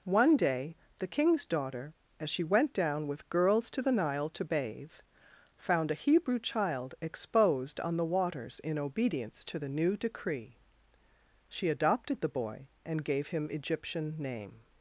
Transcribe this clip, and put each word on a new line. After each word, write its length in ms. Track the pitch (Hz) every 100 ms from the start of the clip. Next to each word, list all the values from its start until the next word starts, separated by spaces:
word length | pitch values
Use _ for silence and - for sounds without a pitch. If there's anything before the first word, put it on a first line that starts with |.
One 320 | 185 196 269
day 400 | 285 160 127 147 - _ _
the 100 | 185
king's 380 | - 311 330
daughter, 480 | - 160 135 131 143 - _ _
as 100 | 156
she 140 | -
went 300 | 160 208 294
down 340 | - 160 147 151
with 220 | 143 -
girls 400 | 175 180 220 240
to 140 | -
the 80 | 254
Nile 380 | 240 156 143 151
to 140 | -
bathe, 500 | 165 156 123 120 147 - _ _ - - _ _
found 340 | - 170 156
a 40 |
Hebrew 440 | 151 - 330 - 247
child 560 | - 233 190 135 131 -
exposed 800 | 160 - - 226 202 135 139 -
on 160 | - 165
the 80 |
waters 560 | 165 185 180 151 117 -
in 180 | 156 151
obedience 640 | 143 170 240 139 110 -
to 140 | - 165
the 120 | 143
new 280 | 143 170 202
decree. 640 | 226 - 196 139 110 - _ _ _ _ _ _ _ _ _
She 200 | - 180
adopted 520 | 139 156 233 - 269
the 80 | 156
boy 380 | 135 113 104 139 _
and 180 | - 160
gave 260 | 147 139 147
him 200 | 165 151
Egyptian 640 | 156 - 160 - 170 156 156
name. 420 | 135 120 101 113 _ _